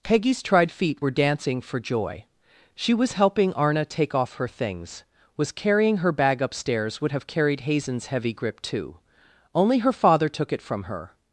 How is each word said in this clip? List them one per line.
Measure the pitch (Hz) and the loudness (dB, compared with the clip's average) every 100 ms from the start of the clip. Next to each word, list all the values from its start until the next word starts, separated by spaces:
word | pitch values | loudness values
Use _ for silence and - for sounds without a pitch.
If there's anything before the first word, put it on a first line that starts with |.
Peggy's | - 220 240 254 | 2 2 2 -2
tried | - 185 170 | 2 4 4
feet | - 175 - | 0 -2 0
were | 139 | -2
dancing | 131 143 147 - 127 | 2 2 0 -2 -4
for | - 127 | -4 -8
joy. | - 120 90 78 - _ _ _ _ | -2 -2 -2 -8 -16 _ _ _ _
She | - - | -6 0
was | 226 247 | 2 2
helping | - 196 214 190 | 2 2 4 0
Arna | - 147 151 | 2 0 0
take | 151 - 147 | -2 -2 0
off | 135 123 | 0 -2
her | - 123 | -4 -6
things, | - 113 87 85 - _ _ _ - | -4 -4 -4 -12 -16 _ _ _ -4
was | 147 | -4
carrying | - 208 208 220 208 | -2 2 4 4 2
her | 175 | 0
bag | 151 135 127 | 2 2 2
upstairs | 131 - - 117 110 - | -2 -4 -2 -2 -2 -4
would | 151 | -4
have | 139 - | -4 -6
carried | 165 147 139 | 0 0 0
Hazen's | 127 151 135 123 - | -2 -2 -2 -6 -4
heavy | 131 117 | -4 -4
grip, | 107 113 - | -4 -6 -6
too, | - 117 71 82 _ _ _ _ _ | -6 -6 -6 -14 _ _ _ _ _
only | 165 208 262 | 0 2 2
her | 247 | 0
father | - 190 160 156 | 4 4 4 2
took | - 151 | -2 -4
it | 131 | -4
from | - 107 | -4 -8
her. | 95 92 85 _ _ | -6 -10 -10 _ _